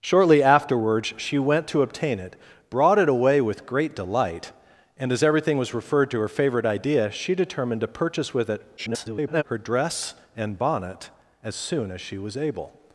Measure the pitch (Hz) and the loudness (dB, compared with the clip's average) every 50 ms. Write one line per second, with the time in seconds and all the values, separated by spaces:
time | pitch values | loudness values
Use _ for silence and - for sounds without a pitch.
0 | - - 180 185 196 170 156 143 135 135 143 147 143 - 131 120 110 110 110 113 | 0 4 4 6 8 8 8 8 8 8 8 6 6 2 -2 0 2 2 0 0
1 | 113 - - - - - 147 143 135 139 147 160 156 - - 151 135 123 - - | -2 -4 -8 -8 -8 -2 -2 0 2 2 2 0 0 0 0 0 0 0 -2 -6
2 | - 151 120 95 92 92 - - - - - _ _ _ - 127 147 175 202 208 | -4 -4 -4 -6 -8 -14 -16 -20 -20 -20 -20 _ _ _ 0 4 4 4 6 4
3 | 185 147 131 120 127 131 143 147 123 107 98 - - - 123 139 156 151 - - | 4 4 2 4 4 4 4 4 2 0 -2 -6 -8 -4 -4 -2 -2 -4 -6 -8
4 | 95 90 101 127 123 90 85 85 - - - _ _ _ _ _ _ _ _ - | -6 -2 -2 0 0 -2 -4 -10 -14 -16 -20 _ _ _ _ _ _ _ _ -8
5 | 131 127 123 120 156 151 156 156 156 165 151 135 123 - - 117 107 - 151 143 | -4 -2 0 2 2 2 2 2 0 0 0 0 -2 -2 -6 -8 -4 0 2 2
6 | 139 135 - 113 107 101 - - 143 139 123 120 110 110 104 101 98 143 151 131 | 2 2 0 -2 -2 -2 0 0 0 2 0 0 0 0 -2 0 -2 0 0 0
7 | 107 104 - - - - 185 180 180 - - - 131 120 113 113 117 110 - - | 0 0 -4 -8 -4 -4 -2 -2 -2 -4 -4 -6 -4 -4 -2 -4 -4 -6 -4 -4
8 | 165 165 - - 139 - - 127 113 107 107 104 - - - - - 117 113 - | -4 -4 -2 -4 -6 -2 -2 -2 -2 -2 -4 -6 -8 -20 -16 -12 -8 -6 -6 -6
9 | - 113 110 123 151 - 165 160 147 - 127 110 107 - 120 123 147 165 - - | -6 -8 -6 -6 -6 -2 -2 -4 -2 -2 -6 -8 -4 -2 -2 0 0 -2 -4 -8
10 | - - - - - _ _ 113 110 107 101 90 123 147 160 110 92 90 95 - | -10 -10 -12 -16 -20 _ _ -6 -6 -6 -4 -2 -2 -2 -2 -2 -4 -8 -10 -14
11 | - - _ _ _ _ _ _ - 110 101 - - - 175 147 110 95 92 90 | -18 -20 _ _ _ _ _ _ -10 -10 -10 -8 -6 -4 -4 -4 -4 -6 -8 -12
12 | - - 98 98 98 107 104 131 151 151 120 90 76 - - _ _ _ | -12 -10 -10 -8 -8 -8 -8 -6 -6 -4 -4 -6 -10 -12 -16 _ _ _